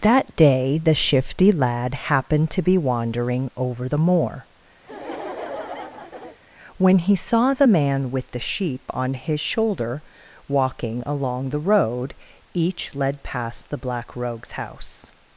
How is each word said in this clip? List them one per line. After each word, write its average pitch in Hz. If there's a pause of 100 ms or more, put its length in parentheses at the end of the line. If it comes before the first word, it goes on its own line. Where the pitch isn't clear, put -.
That 240
day, 139
the 160
Shifty -
Lad 127
happened 151
to 185
be 185
wandering 123
over 127
the 139
moor, 160 (2250)
when 185
he 180
saw 247
the 262
man 139
with 131
the 123
sheep 143
on 131
his 151
shoulder 151 (460)
walking 127
along 135
the 147
road 135 (400)
each -
led 139
past -
the 143
Black 123
Rogue's 120
house. - (260)